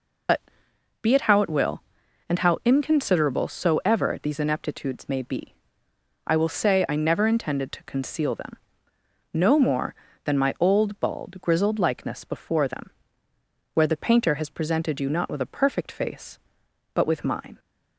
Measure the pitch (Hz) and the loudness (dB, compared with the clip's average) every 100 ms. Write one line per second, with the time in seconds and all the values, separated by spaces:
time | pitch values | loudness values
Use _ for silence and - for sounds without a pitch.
0 | _ _ - - _ _ _ _ _ _ | _ _ 2 2 _ _ _ _ _ _
1 | 214 269 - 208 208 151 78 - _ _ | 2 2 4 4 4 0 0 -2 _ _
2 | _ _ _ 180 180 170 233 277 277 311 | _ _ _ 2 2 2 4 2 4 0
3 | - 170 147 127 147 - 175 160 196 220 | 2 2 2 0 -4 -2 0 2 0 0
4 | 135 - 151 147 151 151 - - 135 127 | 0 -2 -4 -2 -2 -2 -6 -6 -6 -6
5 | - 135 123 127 - _ _ _ _ _ | -6 -6 -4 -8 -8 _ _ _ _ _
6 | _ _ - 160 160 - 214 190 - 151 | _ _ -2 0 0 0 2 2 2 0
7 | 156 165 220 226 - 139 139 - - 135 | 0 0 0 0 -2 -4 -4 -10 -6 -6
8 | 131 - 147 117 - - _ _ _ _ | -6 -4 -4 -4 -8 -16 _ _ _ _
9 | _ _ _ 160 185 302 202 127 - - | _ _ _ 0 4 4 4 0 -4 -10
10 | _ _ - 143 135 - 180 202 214 202 | _ _ -2 0 0 2 2 2 0 -2
11 | 104 67 55 180 - 165 202 214 160 - | -4 -4 -10 -6 0 2 0 0 -2 -2
12 | 127 101 - - - 165 139 - - _ | -8 -10 -10 -10 -2 0 0 -4 -12 _
13 | _ _ _ _ _ _ _ - 156 160 | _ _ _ _ _ _ _ 0 0 0
14 | - 233 196 147 156 - 156 165 160 143 | 2 2 2 -2 -6 -6 -2 -2 -2 -2
15 | 135 156 - 139 - - 277 - - - | -2 -2 -4 -6 -6 0 0 0 -8 -6
16 | 117 - - - _ _ _ _ _ - | -6 -6 -18 -20 _ _ _ _ _ -2
17 | - 160 135 110 - - _ _ _ | 0 0 -2 -4 -8 -20 _ _ _